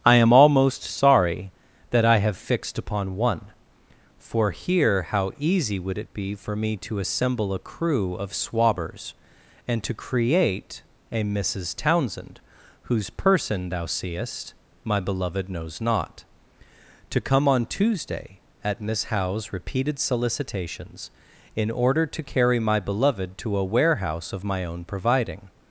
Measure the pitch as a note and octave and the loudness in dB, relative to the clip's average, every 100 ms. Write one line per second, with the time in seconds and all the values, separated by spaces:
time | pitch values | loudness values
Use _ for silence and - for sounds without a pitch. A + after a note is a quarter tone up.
0 | A#2+ A#2+ A#2 B2 D3+ C#3 C3+ - - - | 6 6 8 10 8 8 4 0 -10 2
1 | C#3 B2+ F2 F2 F#2+ _ _ _ - A#2 | 6 6 4 -2 -8 _ _ _ -2 2
2 | A2+ A2+ G#2 G2 - B2 - - - G#2 | 4 4 4 -2 -4 -4 -2 -8 -4 -4
3 | G2 F#2 A#2+ F#2+ - - _ _ _ - | -4 -2 -2 -2 -8 -20 _ _ _ -20
4 | _ _ - A2+ G#2 F2+ - F3+ B2+ G2 | _ _ -4 0 0 -2 0 2 4 2
5 | E2 G#2 F#2+ - D3+ F#3+ A2+ G2 F2+ F#2+ | 0 0 -2 -2 0 0 0 -2 -2 -4
6 | G#2 - G2 G2+ - G#2 A2 G#2+ - G#2 | -6 -6 -6 -6 -4 -2 -2 -4 -4 -4
7 | F#2+ - B2+ A#2+ G2+ F#2+ - - E3 C3+ | -4 -2 -2 0 -2 -4 -6 -4 -2 0
8 | F#2 F#2 G2 - - A2+ A#2 F2+ E2 - | 0 -4 -6 -6 -4 2 2 2 -6 -8
9 | - - _ _ - - - A#2 - A2+ | -18 -18 _ _ -20 -14 -4 -4 -4 -8
10 | - B2 A#2 E3+ C3+ F#2+ - - _ _ | -2 0 2 2 2 -2 -10 -20 _ _
11 | _ A2+ G#2 G2+ F#2+ G2+ F2+ - D3+ E3+ | _ -2 0 -2 -2 -4 -8 -4 0 0
12 | B2 - - - _ - - _ - A#2 | 0 -6 -14 -18 _ -20 -20 _ -2 -2
13 | G2+ - F#3+ F#3+ - G2 F2+ F2 E2+ - | -2 -2 2 2 0 -4 -2 -4 -4 -6
14 | F#2 E2+ G#2+ - - - _ _ G#2+ G2+ | -6 -6 -6 -8 -14 -18 _ _ -2 -2
15 | F#2 F#2+ F2+ F#2 F#2 F2+ D#2+ - A2+ G#2+ | 0 -2 -2 -2 -4 -6 -6 -4 0 0
16 | - - - - _ _ - - - - | -2 -10 -20 -20 _ _ -20 -20 -20 -20
17 | - B2+ - C3+ D3 C3 A#2 - A3 G3+ | -4 -4 2 2 4 2 0 0 0 0
18 | - F2+ - G2 _ _ G#2 G2+ G#2+ A2 | -4 -8 -8 -20 _ _ -6 -4 -4 -4
19 | - G#2+ F#2 G#2 - F#2 - B2+ C3+ C#3+ | -2 0 0 -2 -4 -8 -4 -2 -2 -2
20 | - A#2+ A#2+ - - G2+ F2 - E2+ - | -2 0 0 -2 -4 -4 -6 -8 -12 -14
21 | - _ - - - - G#2+ A2+ B2 C#3 | -18 _ -20 -20 -10 -4 -2 2 2 2
22 | D#3+ - C#3 C3+ B2 A#2+ A2 G#2+ F#2 G2+ | 0 -4 -4 0 2 2 2 0 0 0
23 | C#3 G#2 F#2 F#2+ A#2 G2+ F#2+ A2+ D#3+ C3 | 0 0 -8 -6 -2 -2 0 2 2 0
24 | F#2 E2 - F#2+ G2 F#2+ F2 E2+ E2+ G2 | -2 -4 -6 -6 -4 -4 -4 -6 -6 -2
25 | G#2+ C3 A2 E2 F#2+ _ _ | 0 2 0 -8 -14 _ _